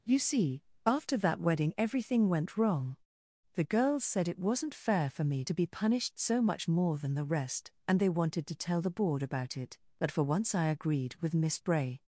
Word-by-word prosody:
You 255 +4 +4
see, 175 - +1 0.2
after 270 +4 +2
that 200 -4 +1
wedding 160 -1 +1
everything 230 0 +2
went 170 +2 -1
wrong. 150 -13 +1 0.6
The 170 - +1
girls 255 - +2
said 185 -7 0
it 175 +2 -4
wasn't 250 +10 -1
fair 185 -10 +1
for 155 - -5
me 140 -3 -1
to 180 - -2
be 175 +1 +1
punished 225 +8 -1
so 235 +1 +2
much 215 -5 +1
more 170 -2 +2
than 140 -1 -3
the 150 - -1
rest, 145 -4 -3 0.2
and 185 0 +4
they 195 -2 +4
wanted 165 -2 -1
to 165 - -7
tell 175 +3 -1
the 185 +2 -1
Board 170 -7 0
about 135 -1 -4
it; 125 -1 -9 0.2
but 160 -3 -1
for 155 -2 +1
once 200 +10 +1
I 165 -4 +2
agreed 145 -4 -1
with 165 -1 -4
Miss 160 -1 +1
Bray. 140 -7 -1
170 Hz, 205 wpm, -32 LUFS, 150-215 Hz, 0.6 s, You